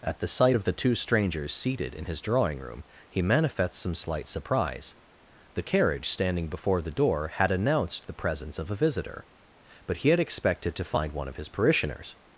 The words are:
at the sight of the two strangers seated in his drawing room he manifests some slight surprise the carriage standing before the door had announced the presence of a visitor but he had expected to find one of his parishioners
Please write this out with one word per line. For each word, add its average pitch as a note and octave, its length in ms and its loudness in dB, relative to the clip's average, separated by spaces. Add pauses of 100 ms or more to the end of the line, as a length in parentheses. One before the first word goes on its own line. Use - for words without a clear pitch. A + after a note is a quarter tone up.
at - 160 -4
the - 80 -2
sight B2+ 300 6
of G#2+ 100 2
the - 80 2
two B2 220 2
strangers F2 580 0
seated F#2+ 420 -2
in D#2 100 -8
his E2 160 -4
drawing G2 400 0
room A#1+ 240 -10 (240)
he F#2+ 140 -2
manifests G#2+ 560 2
some F2 160 -2
slight D#2 340 -4
surprise D#2+ 680 -2 (600)
the - 80 -2
carriage G2 460 2
standing F2+ 400 0
before F2+ 340 0
the D#2+ 80 -4
door E2 380 2
had F#2+ 220 2
announced G#2 560 0
the - 60 -10
presence D2+ 460 -4
of E2 120 -6
a G#2 60 -2
visitor B2 500 -2 (600)
but F2+ 120 -2
he C#3+ 120 4
had E3+ 100 4
expected - 560 0
to F2 80 -4
find D#2 280 -2
one C#2+ 140 -4
of C2+ 100 -10
his D2+ 120 -8
parishioners - 680 0 (220)